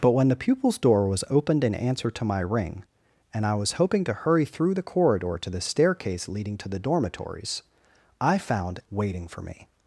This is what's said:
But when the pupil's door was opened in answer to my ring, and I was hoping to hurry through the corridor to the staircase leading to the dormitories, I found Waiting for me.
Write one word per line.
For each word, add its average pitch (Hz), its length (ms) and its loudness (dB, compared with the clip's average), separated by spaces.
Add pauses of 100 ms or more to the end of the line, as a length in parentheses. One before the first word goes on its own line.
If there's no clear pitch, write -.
But 127 100 6
when 131 180 4
the 131 60 4
pupil's 254 440 0
door 104 280 6
was 95 220 0
opened 147 340 2
in 110 120 0
answer 120 340 -2
to - 160 -6
my 98 140 0
ring, 92 440 -2 (500)
and 107 120 -2
I 107 80 0
was 104 200 -2
hoping 190 320 2
to 107 80 -2
hurry 160 320 2
through 175 280 -2
the 190 100 -4
corridor 98 540 0
to - 120 -8
the 90 120 -6
staircase 143 640 0
leading 101 300 -6
to - 120 -10
the 95 100 -4
dormitories, 98 840 -4 (580)
I 180 200 2
found 92 500 -4
Waiting 98 360 -4
for - 160 -14
me. 85 260 -14 (180)